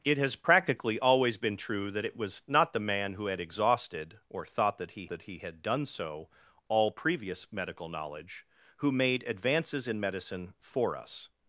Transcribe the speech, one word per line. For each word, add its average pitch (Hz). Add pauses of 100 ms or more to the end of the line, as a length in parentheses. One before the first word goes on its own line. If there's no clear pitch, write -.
It 143
has 139
practically 135
always 131
been 104
true 101
that 104
it -
was 107
not 151
the 113
man 101
who 101
had 95
exhausted, 87 (120)
or 90
thought 104
that 87
he 92
that 82
he 90
had 80
done 127
so, 80 (400)
all 110
previous 113
medical 87
knowledge, 78 (300)
who 143
made 127
advances 127
in 107
medicine 92
for 95
us. - (180)